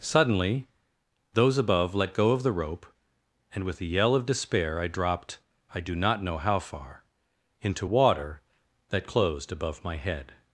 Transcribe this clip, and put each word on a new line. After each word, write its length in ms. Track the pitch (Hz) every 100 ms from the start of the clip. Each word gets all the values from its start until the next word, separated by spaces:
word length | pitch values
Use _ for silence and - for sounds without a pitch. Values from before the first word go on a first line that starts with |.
"Suddenly, 640 | - 156 139 98 92 131 - _ _ _ _ _ _
those 240 | 113 127 135
above 340 | 107 90 90
let 220 | 98 95
go 160 | - 107
of 100 | 127
the 100 | 127
rope 360 | 90 78 85 - _ _ _ _ _ _
and 100 | 101
with 160 | 92 85
a 60 |
yell 300 | 85 90 113
of 100 | 131
despair 540 | 123 123 - 107 80 82
I 80 | 87
dropped, 500 | 90 87 87 - - _ _ _
I 40 | 95
do 160 | 85
not 280 | 87 98 110
know 160 | 95 80
how 180 | 92 98
far, 460 | - 73 67 - _ _ _ _ _ _
into 240 | 101 90
water 580 | 92 117 131 90 73 78 _ _ _ _ _
that 140 | 98 -
closed 460 | - 92 73 -
above 320 | 78 80 78
my 140 | 90 80
head. 380 | 90 78 65 - _